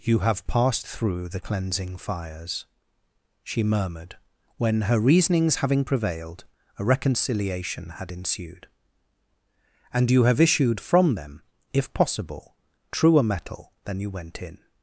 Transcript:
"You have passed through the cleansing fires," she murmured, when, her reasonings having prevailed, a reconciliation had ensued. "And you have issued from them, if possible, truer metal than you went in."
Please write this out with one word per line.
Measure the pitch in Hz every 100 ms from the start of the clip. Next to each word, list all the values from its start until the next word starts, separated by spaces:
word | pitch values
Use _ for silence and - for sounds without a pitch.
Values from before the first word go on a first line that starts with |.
"You | - 113
have | 104 107 -
passed | 120 127 - -
through | - 110 90 90
the | 92
cleansing | - 101 92 92 90 92
fires," | - 90 82 78 85 - - _ _ _ _ _ _ _
she | - 117
murmured, | 107 107 95 82 85 - _ _ _ _
when, | 113 110
her | 104 117
reasonings | 117 175 175 170 165 -
having | 131 139
prevailed, | 135 131 107 82 82 85 - _ _ -
a |
reconciliation | 101 131 135 123 - 110 98 92 90 - 85
had | - 87
ensued. | 90 90 - 85 85 - _ _ _ _ _ _ _ _ _ _ _ _
"And | 123 120
you | 127
have | 120 120
issued | 160 - 127 110
from | - 180 180
them, | 101 73 69 _ _ _
if | 139 -
possible, | - 170 - 82 76 - _ _ _ _
truer | - 160 160
metal | 113 95 - - - _
than | - 95
you | 101
went | 92 82 -
in." | 87 - _ _